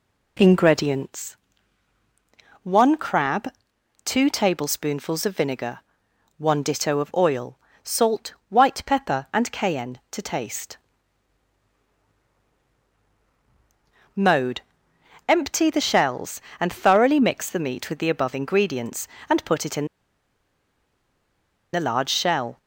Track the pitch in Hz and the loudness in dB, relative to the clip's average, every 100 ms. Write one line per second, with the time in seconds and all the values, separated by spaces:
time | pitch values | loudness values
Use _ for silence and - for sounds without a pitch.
0 | _ _ _ - 190 180 170 151 147 135 | _ _ _ 4 6 8 4 4 0 -4
1 | 139 - - - _ _ _ _ _ _ | -8 -14 -16 -18 _ _ _ _ _ _
2 | _ _ _ _ _ _ 180 196 254 311 | _ _ _ _ _ _ 0 4 6 4
3 | - 175 139 180 254 _ _ _ _ _ | 0 -2 0 -2 -6 _ _ _ _ _
4 | - 262 277 - 196 175 147 - 151 143 | -4 0 0 2 0 0 -4 -4 -4 -4
5 | - 160 214 190 143 131 120 123 _ _ | -4 -4 -4 -2 -2 -2 -8 -10 _ _
6 | _ _ _ _ 151 147 139 143 156 147 | _ _ _ _ 0 0 0 -2 -2 -2
7 | 147 - 175 127 123 - _ _ - - | -2 0 0 0 -8 -18 _ _ -8 0
8 | 226 220 - - _ 214 269 - - 277 | 0 0 -8 -20 _ 4 4 2 -4 -4
9 | - 135 135 214 240 - 202 147 123 127 | -2 -6 -2 -4 -4 -2 -4 -4 -8 -12
10 | _ - - 156 117 - - - _ _ | _ -12 -6 -6 -6 -12 -14 -20 _ _
11 | _ _ _ _ _ _ _ _ _ _ | _ _ _ _ _ _ _ _ _ _
12 | _ _ _ _ _ _ _ _ _ _ | _ _ _ _ _ _ _ _ _ _
13 | _ _ _ _ _ _ _ _ _ _ | _ _ _ _ _ _ _ _ _ _
14 | _ - 196 156 127 123 _ _ _ _ | _ 0 4 4 0 -6 _ _ _ _
15 | _ - - 339 285 - 320 294 - 196 | _ -10 0 0 0 0 0 0 0 2
16 | 143 123 - - - - 175 - 196 196 | 2 -2 -12 -14 -18 -6 -6 0 4 6
17 | 254 302 208 - - 185 143 127 - 156 | 6 4 2 0 -8 -6 -6 -6 -8 -4
18 | 165 156 131 135 135 196 196 127 117 - | -2 -2 -4 -4 -2 0 0 -4 -6 -10
19 | - - - 320 - 156 156 - 147 _ | -14 -18 -2 -2 0 -4 -2 -6 -6 _
20 | _ _ _ _ _ _ _ _ _ _ | _ _ _ _ _ _ _ _ _ _
21 | _ _ _ _ _ _ _ 175 143 120 | _ _ _ _ _ _ _ -4 -2 -2
22 | 135 - 180 156 120 127 | -2 -2 0 -2 -4 -10